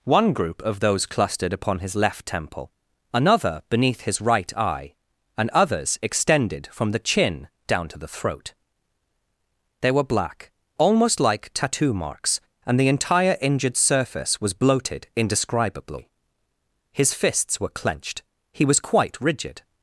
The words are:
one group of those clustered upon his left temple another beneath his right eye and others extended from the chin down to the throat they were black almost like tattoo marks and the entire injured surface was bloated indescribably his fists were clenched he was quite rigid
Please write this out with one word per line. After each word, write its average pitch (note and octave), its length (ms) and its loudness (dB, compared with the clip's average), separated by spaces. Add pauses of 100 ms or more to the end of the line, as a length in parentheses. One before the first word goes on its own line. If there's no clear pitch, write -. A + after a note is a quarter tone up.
one F#3 280 4
group E2+ 300 -4
of G2+ 160 -2
those G2+ 260 2
clustered F#2+ 480 -2
upon G2 240 -4
his F#2 180 -8
left G#2 300 -2
temple D2+ 460 -8 (420)
another B2 560 2
beneath B2 320 0
his - 180 -4
right G#2+ 380 0
eye D2+ 380 -4 (420)
and A2 140 -2
others B2 500 0
extended A2+ 720 0
from G#2+ 200 -2
the - 140 -4
chin F2 440 0 (180)
down F2 220 0
to - 100 -16
the D2+ 80 -12
throat - 480 -8 (1300)
they B2+ 100 4
were C#3 120 2
black G#2 480 -2 (280)
almost A3+ 400 4
like G#2+ 340 0
tattoo C#3 400 0
marks - 480 -4 (240)
and B2 140 2
the C3+ 80 4
entire F3+ 540 2
injured C3 360 0
surface - 640 0
was G2 140 -2
bloated B2+ 540 0 (100)
indescribably G#2+ 920 -2 (840)
his C#3 200 0
fists - 460 -2
were - 160 -6
clenched - 480 -6 (300)
he - 100 0
was C#3 160 4
quite - 400 0
rigid C3+ 440 -4 (200)